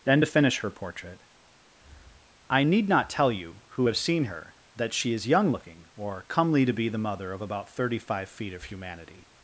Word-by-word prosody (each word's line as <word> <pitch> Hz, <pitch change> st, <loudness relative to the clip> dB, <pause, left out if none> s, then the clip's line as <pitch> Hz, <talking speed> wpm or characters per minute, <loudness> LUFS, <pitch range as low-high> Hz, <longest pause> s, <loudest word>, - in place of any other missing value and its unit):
Then 135 Hz, +3 st, +6 dB
to 155 Hz, -, +6 dB
finish 150 Hz, -4 st, +4 dB
her -, -, -5 dB
portrait -, -, -12 dB, 1.3 s
I 135 Hz, +1 st, +5 dB
need 200 Hz, +8 st, +3 dB
not 190 Hz, -, +4 dB
tell 140 Hz, -4 st, +3 dB
you, 85 Hz, -6 st, -8 dB
who 125 Hz, -1 st, 0 dB
have 115 Hz, -1 st, +2 dB
seen 165 Hz, -1 st, +1 dB
her, 85 Hz, -7 st, -12 dB, 0.2 s
that 115 Hz, -1 st, -3 dB
she 120 Hz, -, 0 dB
is 115 Hz, 0 st, -3 dB
young 190 Hz, +7 st, +5 dB
looking 85 Hz, -1 st, -6 dB
or 100 Hz, -3 st, -9 dB
comely 160 Hz, -5 st, +3 dB
to 125 Hz, -, +1 dB
be 115 Hz, 0 st, -1 dB
the 115 Hz, 0 st, -5 dB
mother 100 Hz, -3 st, -5 dB
of 95 Hz, -, -10 dB
about 105 Hz, -1 st, -7 dB
thirty 125 Hz, -2 st, -2 dB
five 95 Hz, -4 st, -6 dB
feet 100 Hz, -1 st, -10 dB
of 90 Hz, -, -13 dB
humanity. 90 Hz, -5 st, -14 dB
115 Hz, 205 wpm, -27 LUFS, 95-140 Hz, 1.3 s, Then